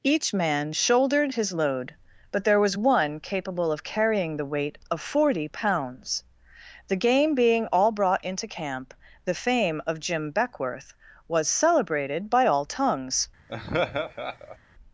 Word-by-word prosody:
Each 295 -2 +2
man 155 -5 0
shouldered 270 - +3
his 220 -5 -1
load; 140 -6 -2 0.4
but 200 0 -2
there 210 -1 +6
was 205 -1 +2
one 200 - +2
capable 180 -2 -3
of 150 - -5
carrying 205 -8 0
the 150 - -4
weight 145 +1 -4
of 165 - -4
forty 285 - +1
pounds. 155 - -2 0.6
The 195 - 0
game 265 +9 +3
being 230 -3 +3
all 195 +5 +5
brought 195 -3 +1
into 185 +5 -5
camp, 135 -9 -8 0.3
the 180 - -1
fame 205 -7 0
of" 165 -1 -3
Jim 155 -1 -3
Beckwourth" 140 - -3 0.3
was 160 -1 0
celebrated 190 - +2
by 250 +1 +5
all 145 0 +3
tongues. 145 - 0
185 Hz, 135 wpm, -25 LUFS, 150-230 Hz, 0.6 s, there